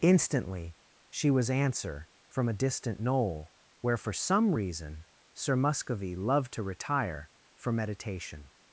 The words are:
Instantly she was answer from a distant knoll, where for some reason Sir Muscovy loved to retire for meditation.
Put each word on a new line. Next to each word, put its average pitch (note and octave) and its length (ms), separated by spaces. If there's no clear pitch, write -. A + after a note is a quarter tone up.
Instantly F#2+ 760
she - 200
was B2+ 200
answer B2+ 600
from A#2+ 220
a A2+ 40
distant A#2 480
knoll, A2 540
where A#2+ 160
for - 160
some G#3 400
reason E2 520
Sir - 220
Muscovy B2+ 580
loved B2 380
to A2+ 100
retire F#2+ 680
for - 180
meditation. G2+ 800